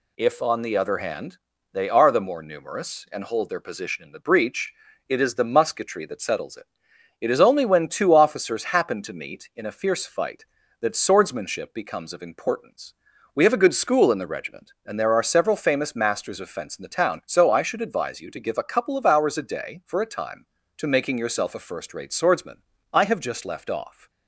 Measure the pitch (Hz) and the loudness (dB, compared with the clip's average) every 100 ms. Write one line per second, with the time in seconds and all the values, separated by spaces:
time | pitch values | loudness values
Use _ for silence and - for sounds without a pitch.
0 | _ - 117 - 123 117 117 101 95 95 | _ 0 0 0 -2 0 0 0 0 -2
1 | 92 76 147 _ _ _ _ 95 95 117 | -4 -8 -12 _ _ _ _ -6 2 6
2 | 151 117 95 85 78 76 67 95 - - | 6 4 -2 -10 -12 -16 -12 -10 -10 -14
3 | - 101 101 113 98 90 - 85 90 - | -12 -12 -4 -4 -2 -6 -10 -10 -8 -8
4 | 78 76 - 180 110 - - _ _ _ | -12 -12 2 2 2 -4 -10 _ _ _
5 | _ 131 131 110 117 139 156 - 107 90 | _ -2 0 0 4 4 2 -4 -10 -10
6 | 78 73 - 104 73 - - _ _ _ | -10 -10 -4 -4 -4 -14 -20 _ _ _
7 | _ _ 117 127 202 294 240 185 160 - | _ _ -2 4 6 6 4 2 2 0
8 | 196 156 151 143 - 113 - 175 160 107 | 6 8 6 2 -6 -6 -2 -2 -2 -6
9 | 101 87 69 98 - - 107 - 196 175 | -8 -12 -12 -14 -16 -12 -12 -6 -4 -4
10 | - - 73 - - _ _ _ 117 - | -6 -6 -6 -8 -20 _ _ _ -4 -2
11 | - 196 196 123 92 - 76 - - 95 | 4 4 4 -4 -8 -10 -8 -12 -10 -12
12 | 80 87 87 85 - - - _ - _ | -12 -12 -14 -6 -4 -4 -8 _ -20 _
13 | _ _ _ - 190 226 185 139 - 254 | _ _ _ 2 2 6 4 4 0 4
14 | 160 101 85 73 - - _ _ - 107 | 4 4 -2 -8 -8 -16 _ _ -10 -2
15 | 110 113 - 170 180 208 170 143 147 117 | 2 2 4 2 2 0 0 0 -4 0
16 | 107 104 - 92 90 - 76 - 95 - | 0 0 -8 -12 -10 -10 -12 -14 -10 -2
17 | 160 85 - - 165 113 160 220 214 95 | -2 -2 -2 4 4 4 0 -6 -6 -4
18 | 69 - 80 - 107 110 - - - 269 | -4 -8 -14 -8 -4 -4 -2 -4 -2 0
19 | 226 151 151 151 120 78 - 156 _ 175 | 2 4 2 -4 -8 -8 -8 -14 _ -6
20 | 220 - 69 - _ _ _ - 151 135 | -4 -6 -10 -12 _ _ _ -8 0 0
21 | 127 123 117 - 90 104 - 82 - 82 | 0 -4 -4 -2 -4 -4 -10 -12 -10 -14
22 | 71 - 170 180 - 57 _ _ _ 160 | -10 0 2 2 -2 -20 _ _ _ 0
23 | 190 208 123 117 92 80 - 85 - _ | 2 0 -4 -8 -8 -10 -6 -6 -6 _
24 | _ _ | _ _